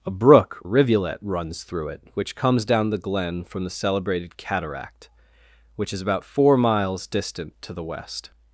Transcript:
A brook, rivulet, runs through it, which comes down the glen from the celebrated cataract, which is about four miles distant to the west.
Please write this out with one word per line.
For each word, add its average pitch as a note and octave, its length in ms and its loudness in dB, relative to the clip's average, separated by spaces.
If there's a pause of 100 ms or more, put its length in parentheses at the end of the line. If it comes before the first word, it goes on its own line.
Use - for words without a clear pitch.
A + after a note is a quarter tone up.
A - 80 -6
brook, A#2+ 540 6
rivulet, G#2+ 600 2
runs F2 420 -6
through D#2+ 240 -6
it, D2 140 -10 (100)
which - 240 -6
comes B2+ 300 2
down A2 240 0
the G#2+ 80 -2
glen F2 460 -4
from F#2 200 -8
the F2+ 60 -6
celebrated F#2+ 680 -4
cataract, D#2+ 720 -8 (680)
which G2+ 180 -6
is F#2 80 -8
about F#2+ 220 -2
four C#3 340 4
miles G2+ 480 0
distant F2+ 560 -6
to - 100 -14
the E2+ 100 -8
west. - 460 -10 (260)